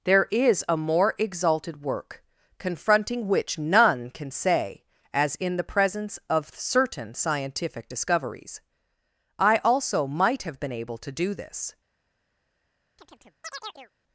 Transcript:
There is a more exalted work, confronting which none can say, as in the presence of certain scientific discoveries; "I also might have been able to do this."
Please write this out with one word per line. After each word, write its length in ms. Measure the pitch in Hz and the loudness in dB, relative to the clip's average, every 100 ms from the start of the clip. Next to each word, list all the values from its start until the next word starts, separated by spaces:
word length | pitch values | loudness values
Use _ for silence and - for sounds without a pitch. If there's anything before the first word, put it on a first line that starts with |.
There 240 | - 196 - | 4 4 4
is 340 | 226 262 208 - | 4 4 2 0
a 100 | 160 | 0
more 360 | 156 165 202 - | 2 4 2 2
exalted 640 | 214 175 175 160 170 151 | -4 0 2 2 -2 -6
work, 420 | 143 113 - - _ _ _ _ | -4 -4 -6 -20 _ _ _ _
confronting 720 | 185 175 - 214 208 240 202 | -6 -4 4 4 4 -4 0
which 320 | 190 - - | 0 0 -4
none 500 | 151 196 226 127 120 | 4 6 6 4 -6
can 220 | - 139 | -10 -10
say, 520 | - 185 170 101 - _ _ _ | -2 2 2 0 -8 _ _ _
as 220 | - 147 | 0 0
in 220 | - 185 180 | 0 -2 -2
the 60 | |
presence 540 | 170 202 196 208 214 - _ | 0 2 2 0 -8 -10 _
of 280 | 160 147 | 0 0
certain 580 | - - 254 262 - 107 | -10 0 0 0 -4 -10
scientific 800 | - 170 147 139 - 170 127 - | -4 -2 -2 -2 -6 -6 -8 -10
discoveries; 720 | 120 - 170 131 98 - - _ _ _ _ _ _ _ - | -8 0 0 0 -8 -14 -18 _ _ _ _ _ _ _ 0
"I 180 | 196 220 | 2 4
also 420 | 226 262 - 170 139 | 4 2 2 -2 0
might 360 | 151 196 262 | 2 2 0
have 180 | 180 135 | -6 -8
been 120 | 139 | -6
able 260 | 120 117 117 | -6 -6 -8
to 120 | - | -10
do 240 | 135 185 | -4 -4
this." 400 | 185 - - - _ _ _ _ _ _ _ _ _ _ _ _ _ - 262 - _ - 539 427 285 233 _ _ | -4 -10 -10 -12 _ _ _ _ _ _ _ _ _ _ _ _ _ -20 -20 -20 _ -16 -14 -14 -16 -20 _ _